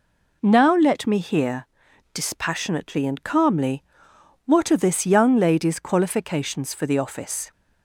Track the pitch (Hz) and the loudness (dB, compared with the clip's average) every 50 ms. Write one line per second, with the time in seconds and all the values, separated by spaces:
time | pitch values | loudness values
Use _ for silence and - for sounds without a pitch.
0 | _ _ _ _ _ _ _ _ - 202 214 233 262 311 349 349 311 285 214 - | _ _ _ _ _ _ _ _ 2 4 6 6 6 6 4 4 4 4 2 0
1 | - 226 208 202 170 - - 160 131 123 123 127 - _ _ _ _ _ _ _ | -2 -2 -2 -2 -2 -2 -2 -2 0 -2 -4 -8 -12 _ _ _ _ _ _ _
2 | _ _ _ - - - - _ - 170 165 - - - 175 143 - - - 156 | _ _ _ -10 -8 -8 -8 _ -6 -6 -6 -6 -4 -4 -4 -6 -6 -6 -6 -4
3 | 139 135 135 - _ - - 311 330 302 202 151 135 131 135 139 _ _ _ _ | -4 -4 -6 -8 _ -2 0 2 2 2 2 0 0 -2 -4 -6 _ _ _ _
4 | _ _ _ _ _ _ _ _ _ - 294 339 330 - 330 180 - 185 175 - | _ _ _ _ _ _ _ _ _ 2 2 2 2 2 0 2 2 0 0 -2
5 | - 180 190 208 226 254 262 233 185 165 160 160 - 165 165 - - - - 180 | 0 2 4 4 4 4 4 2 2 2 2 2 0 -2 -4 -4 -6 -2 0 0
6 | 190 180 - 220 202 - 175 147 139 - - 151 135 - - - - 139 143 139 | 0 0 -4 -8 -6 -4 -6 -6 -6 -6 -8 -8 -8 -8 -8 -8 -4 -2 -2 -2
7 | 135 - - - 117 - - - - - _ _ _ _ _ _ | -2 -6 -10 -14 -12 -10 -10 -10 -10 -14 _ _ _ _ _ _